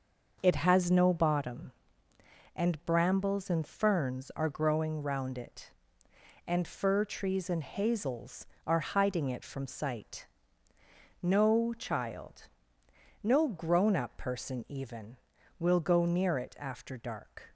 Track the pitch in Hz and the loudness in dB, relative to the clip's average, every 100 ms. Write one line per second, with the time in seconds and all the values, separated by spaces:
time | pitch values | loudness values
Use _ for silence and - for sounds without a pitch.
0 | _ _ _ _ 185 - 170 185 175 180 | _ _ _ _ 2 4 4 4 6 6
1 | 180 170 156 151 139 123 170 _ _ _ | 6 4 2 2 -2 -8 -12 _ _ _
2 | _ _ - - - - 175 156 - 170 | _ _ -20 -20 -16 -2 0 0 0 2
3 | 175 196 196 202 - 170 156 - 214 190 | 4 2 0 -2 -2 -2 -2 0 2 2
4 | 135 127 - - 156 143 156 156 156 156 | 0 -4 -8 -4 -4 0 0 2 0 -4
5 | 143 139 131 127 - - - _ _ _ | -4 -4 -4 -6 -10 -16 -20 _ _ _
6 | _ _ - - - 175 170 - 196 196 | _ _ -20 -18 -2 -2 -2 -2 0 2
7 | 208 - 190 190 175 170 143 - 214 233 | 0 -4 -2 -2 -2 -4 -4 -2 0 0
8 | 139 120 131 - - - - 165 - 196 | -2 -6 -10 -16 -20 -14 -2 -2 0 0
9 | 202 185 139 127 - 151 139 - 143 120 | 2 0 -2 -4 -8 -8 -8 -6 -6 -6
10 | - - - _ _ _ _ _ _ - | -10 -16 -18 _ _ _ _ _ _ -20
11 | - _ 175 196 214 226 233 233 - 143 | -20 _ 0 2 4 2 0 -6 -4 -2
12 | 117 92 - - - _ _ _ _ _ | -2 -8 -12 -18 -20 _ _ _ _ _
13 | - _ 208 277 311 180 160 175 214 180 | -20 _ 2 2 2 -2 0 4 4 2
14 | 123 - 131 123 - 127 - 139 131 117 | -2 -6 -6 -4 -4 -6 -6 -8 -6 -8
15 | 104 120 _ _ _ _ 170 180 160 175 | -12 -16 _ _ _ _ 2 2 4 2
16 | 175 175 190 143 123 - 143 120 - 127 | 4 2 0 0 -4 -10 -10 -10 -12 -10
17 | 120 107 - - - | -8 -8 -12 -20 -20